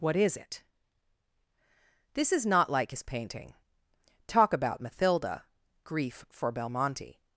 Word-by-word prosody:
What 160 Hz, 0 st, +1 dB
is 200 Hz, -1 st, +4 dB
it. -, -, -10 dB, 1.5 s
This 300 Hz, +5 st, +2 dB
is 330 Hz, -11 st, +3 dB
not 180 Hz, -6 st, +5 dB
like 135 Hz, -1 st, 0 dB
his 130 Hz, -, -6 dB
painting. 115 Hz, -6 st, -9 dB, 0.7 s
Talk 220 Hz, -1 st, +6 dB
about 130 Hz, -7 st, -1 dB
Mathilda. 170 Hz, +8 st, 0 dB, 0.4 s
Grief 145 Hz, -6 st, -5 dB
for 120 Hz, -, -3 dB
Belmonte. 125 Hz, +3 st, -4 dB
145 Hz, 120 wpm, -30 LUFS, 125-185 Hz, 1.5 s, Talk